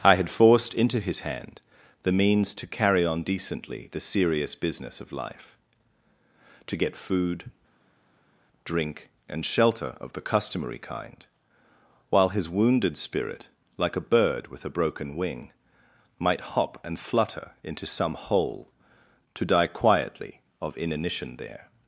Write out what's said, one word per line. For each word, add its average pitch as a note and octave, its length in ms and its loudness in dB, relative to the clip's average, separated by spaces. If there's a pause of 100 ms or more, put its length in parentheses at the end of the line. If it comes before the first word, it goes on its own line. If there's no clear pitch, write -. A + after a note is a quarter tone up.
I F#2+ 120 10
had F2+ 160 -2
forced A2+ 420 6
into B2 260 2
his F2+ 200 -4
hand - 420 -10 (400)
the F#2 100 0
means G2+ 440 4
to - 100 -10
carry G2 400 2
on E2 160 0
decently C2 720 -6
the D#2 80 -6
serious D#2+ 560 0
business C#2+ 440 -6
of - 120 -14
life, - 440 -12 (1080)
to - 100 -6
get D#2+ 200 -2
food, F2+ 560 -2 (1120)
drink, D#2 460 -4 (180)
and D#2 160 -8
shelter A2+ 560 0
of - 120 -12
the - 100 -10
customary D2 560 -2
kind A1+ 480 -14 (840)
while F#2+ 200 6
his F#2 180 -2
wounded G2+ 480 2
spirit, - 520 -6 (300)
like F2 180 0
a F2+ 100 -2
bird F2 420 2
with C2+ 160 -16
a D2+ 60 -8
broken D#2 460 -2
wing, D#2+ 360 -6 (680)
might F2+ 200 2
hop - 440 -2
and E2+ 160 -8
flutter - 520 -2 (120)
into - 220 -10
some E2 280 -2
hole C#2+ 560 -2 (640)
to - 120 -4
die F2 220 4
quietly E2 720 0 (200)
of D#2 140 -6
inanition D2+ 640 -4
there. A1 320 -14 (180)